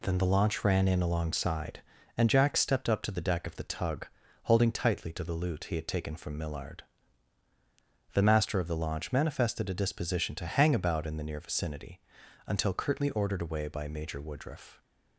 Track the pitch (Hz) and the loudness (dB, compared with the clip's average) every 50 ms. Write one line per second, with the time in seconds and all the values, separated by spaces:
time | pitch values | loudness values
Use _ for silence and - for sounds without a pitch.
0 | - 92 90 90 92 92 95 98 104 107 - - - 104 95 95 95 95 92 90 | 0 0 2 2 4 4 4 4 4 2 0 2 2 4 4 6 4 4 4 4
1 | 90 85 85 85 85 82 - - - 90 82 78 78 - - - _ _ - - | 2 2 2 0 0 0 -2 0 0 0 -2 -2 -4 -8 -10 -14 _ _ -20 -20
2 | - _ _ - 117 110 - 135 139 147 - - - - 139 127 - - 110 - | -20 _ _ 2 2 4 6 4 4 4 2 0 2 2 0 0 2 0 0 0
3 | - - 95 90 82 92 87 87 - 85 - - - - - - 90 85 78 71 | -2 -6 -4 -2 0 0 0 0 -2 -8 -8 -8 -10 -8 -4 -2 -2 -2 -2 -4
4 | - - - _ _ _ _ _ _ - 117 117 120 117 - - - 120 104 - | -8 -16 -16 _ _ _ _ _ _ 4 6 6 6 4 2 2 0 0 0 0
5 | - - - - 85 82 85 82 90 90 80 73 - - 87 82 - - - 90 | -4 -8 -6 -4 -4 -4 -2 -2 -2 -4 -4 -6 -6 -4 -4 -4 -2 -2 -4 -4
6 | - - 78 - - 78 73 76 78 78 76 69 67 69 82 - - _ _ _ | -4 -4 -8 -6 -6 -6 -6 -4 -4 -4 -6 -6 -8 -10 -12 -16 -18 _ _ _
7 | _ _ _ _ _ _ _ _ _ _ _ _ _ _ _ _ _ _ _ _ | _ _ _ _ _ _ _ _ _ _ _ _ _ _ _ _ _ _ _ _
8 | _ _ - 101 98 107 107 110 - - - 98 85 85 85 80 82 78 78 78 | _ _ 2 4 6 6 6 6 4 2 -2 -2 0 0 0 0 0 0 0 -2
9 | - - - 131 156 160 - - 123 110 - - 107 90 92 92 98 - - - | -2 -2 0 0 0 0 0 0 -2 0 0 -4 -4 -4 0 -2 -2 -2 -2 -4
10 | 90 85 95 85 - - - - - 82 - - 143 156 135 101 87 87 82 80 | -4 -2 -2 -2 -2 -4 -6 -8 -8 -2 2 4 4 4 4 2 2 2 0 0
11 | 78 80 78 78 76 76 76 73 - - - - 98 80 73 71 - - 92 _ | -2 -2 -4 -4 -4 -4 -6 -8 -6 -4 -4 -2 -2 -2 -4 -8 -10 -14 -16 _
12 | _ _ - - - - - - - - 107 101 - 101 92 - - - 135 - | _ _ -20 -20 -20 -20 -20 -20 -4 -2 -2 0 0 0 -2 0 -2 -2 -2 0
13 | 143 143 - 107 101 98 101 87 85 80 80 76 76 76 - 76 73 76 76 76 | -2 -2 0 0 0 0 -2 -4 -4 -4 -4 -4 -4 -4 -4 -6 -6 -4 -6 -6
14 | 78 78 - 71 73 76 73 71 - 64 64 - - - - _ _ _ _ _ | -6 -6 -8 -8 -8 -8 -10 -10 -10 -12 -14 -14 -16 -20 -20 _ _ _ _ _
15 | _ _ _ | _ _ _